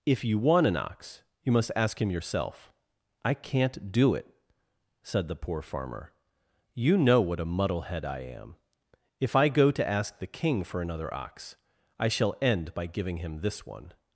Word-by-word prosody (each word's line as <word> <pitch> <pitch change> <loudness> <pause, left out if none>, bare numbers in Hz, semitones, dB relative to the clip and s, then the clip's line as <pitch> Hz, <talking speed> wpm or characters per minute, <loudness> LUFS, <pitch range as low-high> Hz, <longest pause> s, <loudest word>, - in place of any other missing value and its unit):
If 135 -4 +2
you 110 -3 +1
want 160 +7 +6
an - - +2
ox, 75 - -8 0.2
you - - +1
must 115 -1 +3
ask 110 0 0
him 105 - +1
yourself." 85 -2 -5 0.5
"I 125 - +2
can't 130 -7 -2
do 125 +4 +5
it!" - - -8 0.8
said - - -2
the - - -6
poor - - -6
Farmer. 65 -2 -9 0.6
"You 150 +12 +4
know 125 -7 +7
what 85 -4 -2
a 85 - -3
muddle 90 0 -1
head 85 -2 -7
I 70 -3 -5
am. 65 -1 -13 0.6
If 130 -2 -2
I 140 +3 +7
go 140 0 +6
to 145 - 0
ask 100 0 -2
the 95 - -8
King 140 - -1
for 90 +1 -6
another 80 -2 -6
ox, - - -10 0.4
I 110 - +2
shall 110 -2 +1
end 95 -10 +1
by 85 0 -5
giving 90 0 -5
him 80 -2 -8
this 105 +2 -4
one!" - - -15
105 Hz, 185 wpm, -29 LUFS, 85-130 Hz, 0.8 s, know